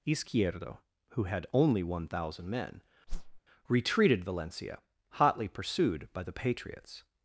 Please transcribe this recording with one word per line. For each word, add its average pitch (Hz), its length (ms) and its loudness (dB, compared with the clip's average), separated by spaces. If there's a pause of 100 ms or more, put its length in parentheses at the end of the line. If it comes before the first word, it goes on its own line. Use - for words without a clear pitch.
Izquierdo, 104 720 0 (300)
who 110 160 -2
had 92 280 -4
only 127 300 4
one 85 240 -2
thousand 85 420 -6
men, 113 340 -8 (880)
retreated 123 560 4
Valencia, 87 560 -6 (380)
hotly 135 280 4
pursued 101 680 0
by 90 80 -4
the 92 100 -8
Patriots. - 720 -6 (220)